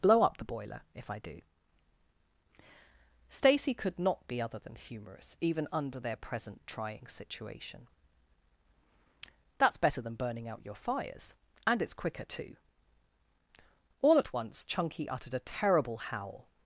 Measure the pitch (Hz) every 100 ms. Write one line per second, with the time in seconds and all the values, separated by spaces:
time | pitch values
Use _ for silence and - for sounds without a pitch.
0 | 185 233 196 - 110 117 104 104 - -
1 | 120 104 85 71 _ _ _ _ _ _
2 | _ _ _ _ _ - - - - _
3 | _ _ _ - 269 277 - 247 190 -
4 | 185 156 - 120 117 110 - 120 - 113
5 | 101 95 - - 165 156 151 160 139 127
6 | 120 110 - 123 - - - - 107 107
7 | 123 - - - 107 110 - - 117 _
8 | _ _ _ _ _ _ _ _ _ _
9 | _ _ - _ _ _ 226 - 156 135
10 | 117 113 123 117 113 110 107 104 - 269
11 | - - - - _ - - 233 170 -
12 | 170 - - - - - _ _ _ _
13 | _ _ _ _ _ - - _ _ _
14 | 285 320 - 120 113 - - - 170 -
15 | 156 131 - 127 - - 202 170 123 113
16 | - 107 98 - - _